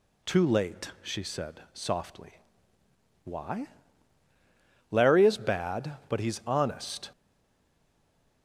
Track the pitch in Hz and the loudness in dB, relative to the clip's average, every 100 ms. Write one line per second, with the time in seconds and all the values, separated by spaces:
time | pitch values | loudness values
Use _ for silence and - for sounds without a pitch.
0 | _ _ - 185 170 107 90 85 - - | _ _ 0 2 4 4 2 -8 -16 -14
1 | - - 95 - 78 82 - - - 101 | -10 -8 -8 -8 -10 -12 -20 -10 -4 -2
2 | 110 - 85 - _ _ _ _ _ _ | -4 -16 -20 -20 _ _ _ _ _ _
3 | _ _ - 85 76 185 285 - _ _ | _ _ -10 -10 -6 -8 -8 -16 _ _
4 | _ _ _ _ _ _ _ _ _ 110 | _ _ _ _ _ _ _ _ _ 4
5 | 127 165 208 214 - 92 87 101 147 143 | 6 8 6 4 -2 -2 -2 -6 -8 -14
6 | - 110 110 110 - 139 131 - - - | -8 -4 -4 -6 -2 0 0 -4 -12 -12
7 | - _ _ _ _ _ _ _ _ _ | -14 _ _ _ _ _ _ _ _ _
8 | _ _ _ _ | _ _ _ _